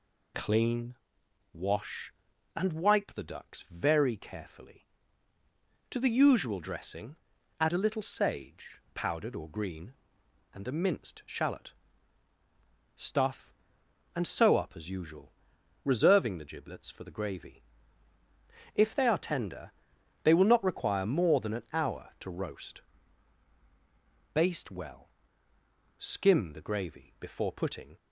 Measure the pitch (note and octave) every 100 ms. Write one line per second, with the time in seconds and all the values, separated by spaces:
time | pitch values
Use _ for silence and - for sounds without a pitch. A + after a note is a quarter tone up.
0 | _ _ _ - - G#2+ A#2 A#2 A#2+ B2
1 | _ _ _ _ _ D#2+ F#2+ G#2 - -
2 | - _ _ _ _ - F#3 D#3+ F#3+ G#3
3 | G3+ - D#2 D2 - - - F2 C#3+ D#3
4 | C#3 G#2+ - E2 - - B2+ - _ _
5 | _ _ _ _ _ _ _ _ _ B3
6 | B3 A#3 C#4+ A#3+ C3 G2 E2+ E2+ - E2
7 | A2+ D#3 _ _ _ _ D#3+ F3 G#3 A3
8 | F#3+ - F#3+ D2+ C2 - - - _ -
9 | G2 E2 G#2+ A2 D#2+ G2+ G2+ D#2+ F#2+ -
10 | _ _ _ _ _ F#2+ G#2 D3+ F#3 C#3
11 | - - - - D3+ G2+ - _ _ _
12 | _ _ _ _ _ _ _ _ _ -
13 | - - C3 - - _ _ _ _ _
14 | _ F3 E3+ - A3+ B2 E2 F2+ D#2+ F#2+
15 | D#2+ D2+ C#2 _ _ _ _ _ C#3 A#2
16 | D3+ G3+ C3 F2 D2+ D2 C#2+ F#2 - -
17 | F2 D#2+ G#2 F#2+ - - _ _ _ _
18 | _ _ _ _ _ - - - G#3+ -
19 | C4 F#3 - C#3+ G2+ C2 F2+ _ _ _
20 | _ _ D#3 E3 G3+ A#3 F#3+ - A2 G2
21 | G2 D3+ F3+ C#3+ G#2 A2+ - E3 C#3 C#2+
22 | - _ F#2+ F2 F2 C#2 - - _ _
23 | _ _ _ _ _ _ _ _ _ _
24 | _ _ _ D3+ F3+ E3+ - F#2 D2+ B1+
25 | - _ _ _ _ _ _ _ _ _
26 | - - G3 E3+ E2+ D2+ - G#2 F2+ D2
27 | - _ F2 - G2+ - D#3 - C2+ D#2+
28 | _